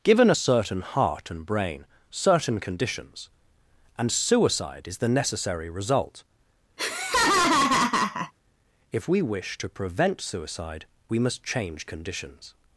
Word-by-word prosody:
Given 225 +2 +8
a - - +8
certain 105 -8 +1
heart - - -1
and 80 -1 -11
brain, 90 -9 -3 0.2
certain 145 - +2
conditions, 90 -2 -6 0.7
and 115 -1 -1
suicide 75 - +2
is 85 - -9
the 120 - 0
necessary 105 -10 -1
result. 100 +10 -2 2.7
If - - -4
we 190 +3 +2
wish 105 - -4
to - - -6
prevent 100 - -1
suicide 80 -3 -8 0.2
we 115 +1 0
must 125 0 -1
change 80 -3 -5
conditions. 80 +1 -10
105 Hz, 115 wpm, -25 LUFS, 85-130 Hz, 2.7 s, Given